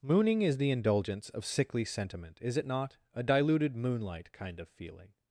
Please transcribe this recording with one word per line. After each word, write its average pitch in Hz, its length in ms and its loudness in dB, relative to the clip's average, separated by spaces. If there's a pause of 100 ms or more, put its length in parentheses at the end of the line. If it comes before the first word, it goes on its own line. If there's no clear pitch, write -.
"'Mooning' 214 380 4
is 156 160 2
the 139 140 2
indulgence 104 580 2
of 110 160 -8
sickly 123 400 0
sentiment, 87 560 -8
is 120 160 -2
it 151 80 -2
not, 135 320 -6 (160)
a 120 80 -6
diluted 143 540 2
moonlight 113 560 -4
kind 90 280 -10
of 82 80 -10
feeling?" 87 460 -16 (160)